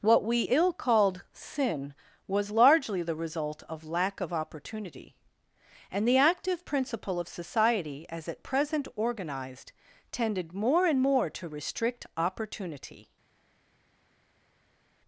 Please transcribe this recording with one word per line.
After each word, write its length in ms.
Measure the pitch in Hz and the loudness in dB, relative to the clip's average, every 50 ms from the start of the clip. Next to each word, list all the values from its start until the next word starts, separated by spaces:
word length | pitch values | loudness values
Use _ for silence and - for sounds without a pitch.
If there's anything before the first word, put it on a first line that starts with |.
What 220 | - 214 233 196 - | 6 6 6 6 6
we 200 | 220 240 240 | 2 0 0
ill 320 | 226 - 247 302 349 370 339 | 2 2 4 4 4 2 0
called 500 | - - 262 233 220 202 196 180 180 - _ _ | -2 0 4 4 6 4 4 2 -4 -16 _ _
"sin" 600 | - - - - 285 277 233 165 139 139 143 143 _ _ - _ _ _ | -16 -14 -10 -2 0 0 0 0 -2 -4 -8 -10 _ _ -20 _ _ _
was 240 | - 190 202 202 196 | -2 -2 -2 -2 0
largely 520 | 208 220 233 269 311 320 254 - 202 180 170 | 4 6 8 8 8 6 2 -2 -4 -2 -2
the 120 | 170 160 | -2 -2
result 460 | 156 165 160 - 165 151 151 151 - - - | -2 -4 -4 -2 -4 -4 -4 -4 -8 -8 -10
of 140 | 165 156 160 | -10 -10 -6
lack 380 | 156 165 175 185 196 - - | -4 -2 0 0 -2 -2 -4
of 120 | 196 156 180 | -4 -2 -2
opportunity, 840 | 208 208 _ - 151 _ - - 214 214 175 - 110 67 - _ _ _ _ _ _ _ _ _ _ _ _ - - - _ | -4 -4 _ -10 -14 _ -10 -10 -8 -8 -8 -10 -12 -16 -16 _ _ _ _ _ _ _ _ _ _ _ _ -20 -20 -16 _
and 160 | - 202 214 | -2 0 2
the 100 | 240 254 | 4 4
active 480 | 262 269 311 359 - - 370 370 339 _ | 6 4 4 2 0 -2 -2 -2 -2 _
principle 540 | - - 269 262 - - 202 - - 180 175 | -2 -2 -2 0 -2 -6 -6 -4 -4 -2 -2
of 80 | 175 | -4
society 800 | - - - 175 - - 226 214 233 240 208 151 151 139 139 165 - | -6 -8 -10 -10 -4 0 2 4 4 2 0 -2 -4 -8 -10 -10 -8
as 200 | 165 165 156 - | -8 -6 -6 -6
at 140 | - _ _ | -8 _ _
present 440 | - - 269 294 285 - 302 269 - - | -2 0 0 0 0 0 -4 -4 -4 -4
organized 800 | - 214 240 233 - 180 156 139 135 131 131 131 - - - _ _ _ - - - _ _ | -2 -2 -2 -2 -4 -6 -6 -4 -6 -6 -8 -10 -14 -18 -20 _ _ _ -20 -20 -20 _ _
tended 420 | - - 233 220 208 185 170 160 175 | -4 -2 0 0 0 -2 -4 -4 -4
more 340 | 196 208 240 302 349 370 | -2 0 2 4 4 4
and 140 | 349 294 262 | 4 4 4
more 280 | 254 269 277 254 196 151 | 4 4 4 4 2 0
to 180 | - - - 156 | -4 -6 -8 -6
restrict 580 | 151 147 - - - - 226 233 240 _ - - _ | -8 -6 -8 -8 -4 -2 -2 -2 -2 _ -18 -10 _
opportunity. 920 | - 165 185 - - 220 208 - - 196 175 151 131 - - - - 107 _ _ _ _ _ _ _ _ _ _ _ _ _ _ _ _ _ _ _ _ _ _ _ _ _ _ _ _ _ _ _ _ _ _ _ _ _ _ _ _ | -2 -2 -2 0 -4 -8 -8 -6 -8 -6 -8 -8 -10 -12 -16 -16 -18 -20 _ _ _ _ _ _ _ _ _ _ _ _ _ _ _ _ _ _ _ _ _ _ _ _ _ _ _ _ _ _ _ _ _ _ _ _ _ _ _ _